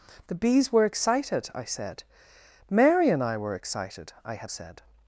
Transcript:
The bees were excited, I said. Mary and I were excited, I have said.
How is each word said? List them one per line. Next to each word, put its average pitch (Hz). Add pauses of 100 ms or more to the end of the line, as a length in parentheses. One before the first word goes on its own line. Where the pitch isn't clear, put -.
(260)
The 185
bees 247
were 220
excited, 226
I 123
said. - (680)
Mary 294
and 147
I 113
were 104
excited, 92 (100)
I 113
have -
said. 85 (240)